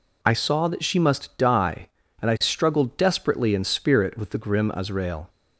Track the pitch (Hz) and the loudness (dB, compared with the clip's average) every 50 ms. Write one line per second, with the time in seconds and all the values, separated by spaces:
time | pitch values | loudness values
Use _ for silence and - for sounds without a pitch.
0 | _ _ _ _ _ 113 117 - - - 147 151 165 170 170 - 160 - - 180 | _ _ _ _ _ 0 0 0 0 -2 0 0 0 -2 -2 -4 -6 -2 0 2
1 | 165 147 131 - - - _ - 127 123 123 107 92 87 80 - - _ _ _ | 4 2 2 0 -4 -14 _ 0 2 2 4 2 2 0 -4 -6 -14 _ _ _
2 | _ _ _ - - 113 113 - - - - - 165 160 151 151 135 120 - - | _ _ _ -4 -2 -2 0 0 0 -4 -2 0 0 0 2 2 0 -2 0 0
3 | 185 190 175 - - - - - 123 110 101 98 95 - - - - 151 139 113 | 0 2 2 0 -2 -2 0 0 0 0 2 0 0 -2 -4 -2 2 4 4 4
4 | 95 92 - 113 107 - - 113 - 107 101 104 107 107 - 92 95 98 98 98 | 2 0 -4 -8 -8 -6 -6 -8 -2 0 0 2 2 0 -2 -4 -6 -4 -4 -4
5 | 92 90 85 78 76 - _ _ _ _ _ | -4 -4 -4 -6 -10 -14 _ _ _ _ _